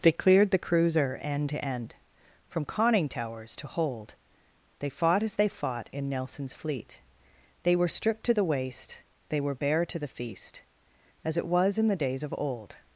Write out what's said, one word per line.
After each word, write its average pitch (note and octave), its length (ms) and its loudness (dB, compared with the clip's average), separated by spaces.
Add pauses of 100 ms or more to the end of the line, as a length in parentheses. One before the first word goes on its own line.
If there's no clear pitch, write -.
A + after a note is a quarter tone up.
They E3+ 100 8
cleared F#3+ 400 6
the F#3 60 2
cruiser E3 640 2
end C#3+ 280 -2
to C#3+ 140 -4
end, B2 320 -4 (520)
From D3+ 180 -4
conning G#3+ 420 2
towers A2+ 500 -6
to - 100 -10
hold. B2+ 480 -4 (640)
They C#3+ 100 -4
fought E3+ 320 2
as G#3+ 140 -2
they G#3+ 120 4
fought B2+ 440 -4
in C#3 180 -4
Nelson's C3 440 -4
fleet; - 480 -8 (640)
They F3 120 4
were F3 120 2
stripped - 380 0
to A#3+ 80 4
the G#3 100 4
waist, C3+ 600 -2 (260)
they D3+ 100 0
were C#3+ 160 -2
bare D3+ 300 0
to E3 140 -4
the C#3+ 80 -4
feast, - 560 -6 (600)
As D#3+ 140 0
it - 80 -2
was F3+ 320 2
in A3 100 2
the G#3 80 2
days C3+ 280 -2
of C#3+ 140 -6
old. B2 400 -6 (180)